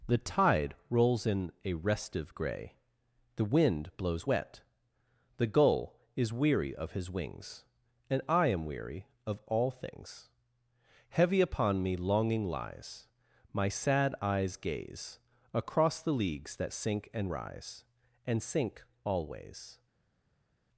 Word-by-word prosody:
The 120 0 +5
tide 115 - +3
rolls 120 -1 +4
in 95 -6 0
a 95 - -2
restive 105 +6 -2
gray, - - -5 0.6
The 115 - +1
wind 105 - +3
blows 85 -3 -3
wet. - - -1 0.7
The 120 - +2
gull 145 +7 +4 0.2
is 120 -3 0
weary 130 - +2
of - - -7
his 95 -2 -5
wings, 90 -7 -8 0.4
And 135 -1 +1
I 170 0 +6
am 90 - +1
weary 85 - -8 0.2
of 105 -1 -4
all 115 +4 +2
things. 125 0 -13 0.8
Heavy 180 +3 +5
upon 105 - +2
me 95 -1 0
longing 105 +4 +2
lies, 85 - -7 0.4
My 100 0 0
sad 140 +5 +2
eyes 100 -2 0
gaze - - -7 0.3
Across 160 0 +2
the 160 - +1
leagues 90 - -2
that - - -4
sink 105 -2 -3
and 100 -6 -3
rise 70 -7 -8 0.4
And 115 -3 0
sink 125 - -2 0.2
always. 75 -9 -5
105 Hz, 125 wpm, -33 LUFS, 95-130 Hz, 0.8 s, I